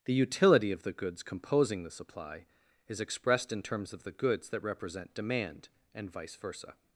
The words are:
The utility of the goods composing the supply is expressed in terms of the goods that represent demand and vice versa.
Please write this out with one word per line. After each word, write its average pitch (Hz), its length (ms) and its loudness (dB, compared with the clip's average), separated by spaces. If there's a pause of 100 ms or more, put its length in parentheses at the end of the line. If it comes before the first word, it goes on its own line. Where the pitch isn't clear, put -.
The 127 80 0
utility 131 580 6
of 90 100 -4
the 95 120 -6
goods - 280 -6
composing 104 640 0
the 80 80 -10
supply 80 560 -12 (400)
is 104 120 -8
expressed 123 520 2
in 107 100 -4
terms 104 320 -6
of 90 80 -14
the 98 100 -10
goods 120 380 0
that 98 140 -6
represent 95 500 -8
demand 107 560 -4 (240)
and 104 160 -10
vice 82 260 -12
versa. - 400 -12 (200)